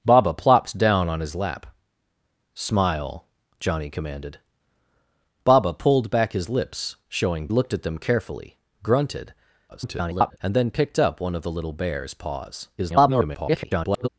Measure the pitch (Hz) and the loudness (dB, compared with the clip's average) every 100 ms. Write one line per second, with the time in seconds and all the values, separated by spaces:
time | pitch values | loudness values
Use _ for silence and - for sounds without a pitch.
0 | - 123 92 - 135 123 - 95 110 98 | 8 6 6 0 4 4 4 0 4 4
1 | 85 80 78 85 95 - - _ _ _ | 2 -2 -4 -4 -6 -6 -14 _ _ _
2 | _ _ _ _ _ - - 104 92 78 | _ _ _ _ _ -12 -2 0 0 -2
3 | 71 - _ _ _ _ - 80 73 80 | -6 -10 _ _ _ _ -4 -2 -4 -6
4 | 78 71 71 - _ _ _ _ _ _ | -8 -8 -12 -14 _ _ _ _ _ _
5 | _ _ _ _ - 131 90 80 143 135 | _ _ _ _ 6 6 4 0 2 2
6 | 110 117 113 98 87 123 - - - - | 2 0 0 -2 -4 -4 -4 -8 -12 -14
7 | _ - 98 82 78 113 123 101 90 80 | _ -4 -2 -2 -2 -2 0 -4 -4 -6
8 | - 120 - 60 - _ _ _ 101 131 | -2 -2 -2 -12 -14 _ _ _ 0 0
9 | 143 62 - _ _ _ _ - 117 - | 0 -6 -12 _ _ _ _ -14 -10 -6
10 | 85 90 - - 92 107 120 - 147 - | -4 0 -2 0 -2 0 0 -2 -2 2
11 | 113 78 90 85 85 85 80 78 90 71 | 0 0 -4 -4 -4 -6 -6 -4 -4 -4
12 | 67 - - 69 - - - - 87 85 | -8 -10 -8 -8 -10 -16 -18 -6 0 4
13 | 139 131 76 71 - 160 - 98 160 101 | 4 4 0 -4 -4 -4 -2 -4 -2 -2
14 | - | -4